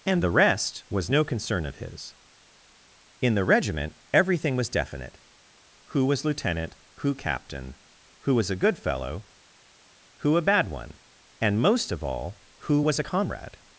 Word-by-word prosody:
And 190 -2 +2
the - - +2
rest - - +4
was 100 +3 -3
no 150 +2 +5
concern 110 - -3
of 70 - -9
his. - - -12 1.1
In 120 -3 +3
the 100 -2 +1
regiment, 75 -3 +2 0.2
everything 170 -7 +3
was 125 -2 0
definite: - - -5 0.7
who 135 -2 +2
was 140 +1 0
lieutenant, 85 - -2 0.2
who 140 0 -1
captain, 70 - -6 0.5
who 140 - +1
was 110 -6 +2
a 95 -1 -4
good - - +3
fellow, 65 -1 -5 0.9
who 150 +3 +2
a 170 - +3
bad 200 +4 +3
one, - - -11 0.4
and 110 0 +2
most 225 - +3
of - - -5
all, - - -6 0.2
who 145 -2 +2
was 150 0 +2
a - - +1
comrade. 185 +7 -4
130 Hz, 155 wpm, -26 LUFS, 95-150 Hz, 1.1 s, no